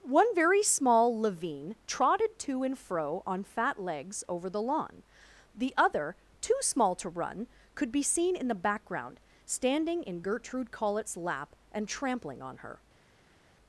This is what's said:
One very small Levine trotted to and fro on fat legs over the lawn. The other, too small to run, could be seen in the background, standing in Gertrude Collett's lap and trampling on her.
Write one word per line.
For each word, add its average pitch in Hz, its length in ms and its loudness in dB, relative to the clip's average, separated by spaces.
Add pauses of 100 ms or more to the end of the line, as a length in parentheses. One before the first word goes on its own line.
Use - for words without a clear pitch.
One 359 300 4
very 359 300 6
small 240 580 4
Levine 170 540 -2 (100)
trotted 392 540 2
to 262 240 -2
and 262 120 -2
fro 165 520 -4
on 190 160 -4
fat 233 360 -2
legs 180 480 -6
over 180 220 -4
the 202 120 -2
lawn. 254 420 -4 (500)
The 254 240 -4
other, 180 400 2 (240)
too 508 200 2
small 202 340 2
to - 140 -8
run, 170 380 -6 (280)
could 254 160 -2
be 285 100 0
seen 349 340 2
in 254 120 -2
the 240 80 0
background, 175 640 -4 (260)
standing 311 580 0
in 175 180 -6
Gertrude 220 500 -4
Collett's 214 480 -4
lap 160 380 -6 (160)
and 214 160 -4
trampling 165 560 -6
on 131 140 -12
her. - 260 -16 (840)